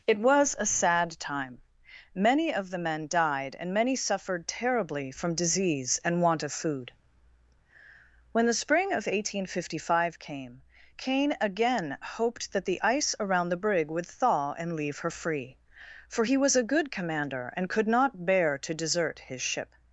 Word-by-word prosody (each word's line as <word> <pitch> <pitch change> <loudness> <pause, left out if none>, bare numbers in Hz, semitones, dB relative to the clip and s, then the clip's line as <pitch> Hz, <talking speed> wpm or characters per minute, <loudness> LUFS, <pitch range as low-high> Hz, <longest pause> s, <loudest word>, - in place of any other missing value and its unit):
It 220 - +5
was 285 +5 +5
a 210 - -2
sad 170 -4 +4
time: 135 -4 -6 0.5
many 275 - +3
of 190 -2 -4
the 185 - -5
men 160 -2 -3
died 145 -4 0
and 175 +2 -6
many 230 +6 +2
suffered 190 -7 -2
terribly 180 - -2
from 170 +5 -4
disease 165 -7 +2
and 170 +1 +1
want 165 -2 +3
of 150 -2 -5
food. 140 -6 -4 1.4
When 230 +1 +3
the 235 -2 +3
spring 355 +6 +2
of 280 - -2
eighteen 200 -1 -1
fifty 175 -4 -6
five 170 -1 +2
came, 130 -4 -13 0.3
Kane 275 +2 0
again 215 - 0
hoped 230 +1 -4
that 200 -2 -1
the 185 -2 -2
ice 275 +7 +3
around 185 -4 +1
the 180 +1 -3
brig 185 -8 +2
would 170 +2 -4
thaw 190 - +1
and 170 0 -6
leave 145 -1 -4
her 170 - -3
free, 150 -6 -5 0.5
for 230 - 0
he 255 +5 +3
was 275 -1 +5
a 250 -3 +3
good 300 0 +1
commander 145 - -4
and 185 +1 -3
could 220 0 +1
not 230 -6 +2
bear 175 -7 +3
to 165 +5 -6
desert 160 +1 -1
his 130 -1 -10
ship. - - -3
180 Hz, 170 wpm, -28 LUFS, 155-225 Hz, 1.4 s, It